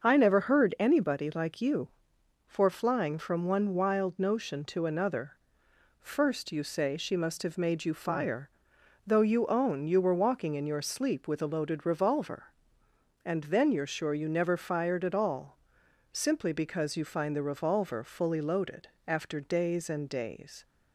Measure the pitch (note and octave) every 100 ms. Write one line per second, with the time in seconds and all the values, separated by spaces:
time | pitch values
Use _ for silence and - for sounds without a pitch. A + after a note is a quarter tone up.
0 | A#3 C#4+ G#3+ G3 F#3+ C#4+ G#3+ - A3 E4
1 | D#3 C#3 D3 E3 E3 - B3 B3+ - _
2 | _ _ _ _ _ - G3 - A3+ B3+
3 | D#3 D#3 - E3+ F3 G3 G#3 F3+ G3 G3
4 | F#3+ F3 F#3+ A3 - C#3+ D3 F3+ E3 D#3
5 | G3 C3+ C#3 _ _ _ _ _ _ _
6 | - - C#4+ - - D3+ D3 - C#3 D3
7 | - F3+ E3 - F3 E3+ E3+ E3 E3+ D#3
8 | - E3 - A#2 C#3+ _ _ _ _ _
9 | - G#3+ G#3+ A#3 - A#3 C4 C#3 D3+ F#3
10 | F#3 F3 A3 B3+ E3 D3 D3 D3 C#3+ -
11 | C4+ D3+ - D3+ D3+ D#3+ D3+ D#3 E3+ D#3+
12 | G3 C#4 D#3+ - - _ _ _ _ _
13 | _ _ - E3 D3 G3 D4 F3 C#3+ -
14 | D3+ D3+ D#3 D#3+ F3 F3 - F3 F3 F3+
15 | F#3 G3 G#3 C3 C#3 _ _ _ _ _
16 | _ - D4 D#4 F3+ D3+ D#3 F3+ D3+ -
17 | D3+ E3+ D3+ D3 C#3+ C#3 D#3+ G#3 F#3 A2+
18 | - - E3+ D#3+ D3+ F#3+ F#3 - - _
19 | - D#3+ - D3+ C#3 E3+ F3 E3+ E3 D3+
20 | C#3+ C3 A2+ C2 - - - _ _